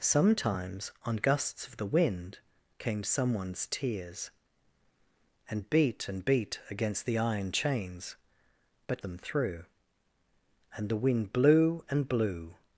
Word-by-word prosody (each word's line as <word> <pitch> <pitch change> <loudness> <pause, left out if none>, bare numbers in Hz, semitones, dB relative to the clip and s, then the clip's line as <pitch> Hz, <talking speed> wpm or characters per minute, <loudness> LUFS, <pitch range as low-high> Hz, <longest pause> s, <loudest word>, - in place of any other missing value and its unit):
Sometimes 105 - +3
on 115 -2 -1
gusts 140 +6 +1
of 125 -2 -18
the 105 - -4
wind 100 - +1 0.4
came 105 -3 -3
someone's 105 -8 0
tears, 100 -10 -4 1.2
and 105 -1 -6
beat 150 -11 +3
and 95 -1 -6
beat 130 -6 +1
against 105 0 -2
the 115 -2 0
iron 105 -4 -1
chains, 95 -9 -2 0.7
but - - -4
them 90 -3 -8
through. 95 - -3 1.1
And 105 -1 -4
the 115 - 0
wind 110 -3 +1
blew 160 +5 +6
and 140 -1 +1
blew. 95 -9 -1
110 Hz, 120 wpm, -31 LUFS, 95-135 Hz, 1.2 s, blew